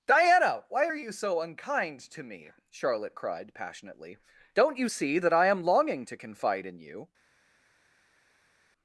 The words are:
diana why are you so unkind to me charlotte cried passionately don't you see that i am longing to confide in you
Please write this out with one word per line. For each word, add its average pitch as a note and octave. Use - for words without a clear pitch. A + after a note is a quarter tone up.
diana D#4
why C#4
are E4
you A#3
so F#3+
unkind E3
to D#3
me F2
charlotte A2
cried G2+
passionately F2+
don't B3+
you B3
see D3+
that F3
i F3
am G3
longing F#3
to A#2+
confide G2+
in F2
you E2